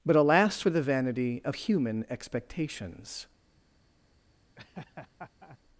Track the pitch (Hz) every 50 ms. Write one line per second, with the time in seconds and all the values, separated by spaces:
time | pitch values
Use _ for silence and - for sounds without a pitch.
0 | _ 156 160 156 147 147 156 175 196 190 - - - 190 160 165 139 135 139 131
1 | 131 127 120 127 123 123 120 117 - 131 - - - - 214 175 127 113 110 113
2 | 113 - 123 - - - - 120 - _ - 175 156 147 - - 104 87 78 -
3 | - - - - - _ _ _ _ _ _ _ _ _ _ _ _ _ _ _
4 | _ _ _ _ _ _ _ _ _ _ _ - - _ _ 185 - _ _ 160
5 | - _ _ _ 165 - _ _ - 160 139 _ _ _ _